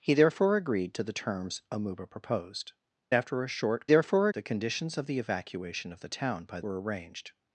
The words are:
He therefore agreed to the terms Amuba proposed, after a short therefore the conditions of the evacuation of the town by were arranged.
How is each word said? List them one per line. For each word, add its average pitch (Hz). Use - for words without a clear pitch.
He 147
therefore 180
agreed 110
to -
the 107
terms 92
Amuba 95
proposed, -
after 127
a 131
short 117
therefore 190
the 110
conditions 117
of 143
the 135
evacuation 90
of 85
the 87
town 98
by 87
were 95
arranged. 95